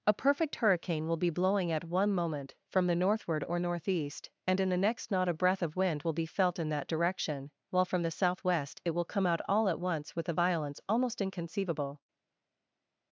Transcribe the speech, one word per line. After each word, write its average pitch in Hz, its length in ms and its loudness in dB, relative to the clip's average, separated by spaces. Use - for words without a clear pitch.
A 214 80 4
perfect - 400 0
hurricane 170 520 0
will 165 100 0
be 175 120 2
blowing 180 420 2
at 156 120 0
one 180 280 0
moment 160 460 -2
from 180 200 2
the 175 80 4
northward 180 480 0
or 175 160 -2
northeast, 175 720 -2
and 185 120 2
in 190 100 2
the 180 80 2
next 202 340 -2
not 185 180 2
a 175 40 0
breath 185 280 2
of 156 140 -2
wind 180 280 0
will 165 120 -2
be 165 140 0
felt 180 300 0
in 156 120 -2
that 147 180 -2
direction, 156 640 -2
while 185 140 2
from 175 180 -2
the 165 80 0
southwest 180 760 0
it 170 60 2
will 170 140 0
come 190 220 0
out 170 220 0
all 214 200 2
at 165 120 0
once 170 340 -4
with 170 140 -2
a 160 100 -2
violence 165 500 0
almost 240 360 0
inconceivable. 170 800 -4